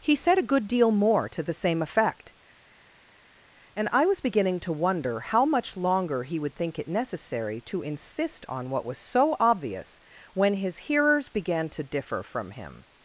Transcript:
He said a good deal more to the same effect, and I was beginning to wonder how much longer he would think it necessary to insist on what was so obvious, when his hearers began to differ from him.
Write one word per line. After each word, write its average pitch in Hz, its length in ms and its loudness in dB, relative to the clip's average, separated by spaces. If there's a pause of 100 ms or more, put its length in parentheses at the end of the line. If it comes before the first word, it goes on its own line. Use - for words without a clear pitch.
He 302 140 4
said 359 240 4
a 240 120 -2
good 269 140 4
deal 233 260 4
more 208 380 4
to - 140 -6
the 165 100 -2
same 165 300 0
effect, - 500 0 (1400)
and 214 160 -2
I 285 160 4
was 392 140 2
beginning 190 420 2
to 175 100 -4
wonder 151 480 0
how 226 240 2
much 285 320 0
longer 180 480 0
he 156 160 -4
would 147 160 -4
think 165 240 -4
it - 80 -6
necessary 135 720 -4
to - 200 -6
insist - 680 -6
on 127 220 -6
what 131 160 -2
was 127 120 -6
so 294 400 2
obvious, 151 600 0 (340)
when 202 200 2
his 190 360 -6
hearers 294 380 2
began 165 440 -2
to 151 120 -6
differ 131 400 -4
from 98 280 -8
him. 73 360 -14 (200)